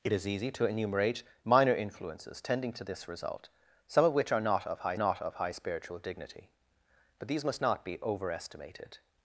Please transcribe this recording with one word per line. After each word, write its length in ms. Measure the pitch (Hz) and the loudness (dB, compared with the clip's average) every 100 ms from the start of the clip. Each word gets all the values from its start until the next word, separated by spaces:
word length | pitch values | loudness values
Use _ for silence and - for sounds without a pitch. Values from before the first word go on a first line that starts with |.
It 80 | 113 | 2
is 140 | 101 | 0
easy 240 | 98 101 127 | 0 -2 -4
to 120 | - | 0
enumerate 560 | 113 107 107 98 104 120 - - | 0 2 0 2 2 0 -10 -12
minor 300 | 110 127 135 | 6 8 8
influences 680 | 110 104 - 90 76 - - | 4 -2 -6 -10 -10 -12 -12
tending 320 | - 127 127 | -2 -2 -2
to 100 | 117 | -6
this 240 | 95 90 - | -8 -8 -8
result, 420 | 85 - - - _ _ _ _ | -8 -6 -8 -12 _ _ _ _
some 160 | - | 6
of 100 | 165 | 6
which 180 | 143 135 | 4 2
are 100 | 117 | 2
not 240 | 107 95 | 4 2
of 140 | 82 82 | 0 -4
high 160 | 92 92 | -2 0
not 240 | 104 - | 0 0
of 140 | 80 | -6
high 160 | - 90 | -4 -4
spiritual 480 | - 101 82 - 87 | -4 -4 -6 -6 -8
dignity; 520 | 98 85 73 - - _ _ _ _ _ _ _ | -8 -8 -12 -14 -18 _ _ _ _ _ _ _
but 100 | 107 | -4
these 160 | 147 | -2
must 160 | 143 120 | -2 2
not 240 | 131 107 | 2 2
be 140 | - 87 | -2 -4
overestimated. 960 | - 101 92 82 - 76 73 - - - _ _ | -2 -2 -2 -4 -8 -12 -14 -14 -16 -18 _ _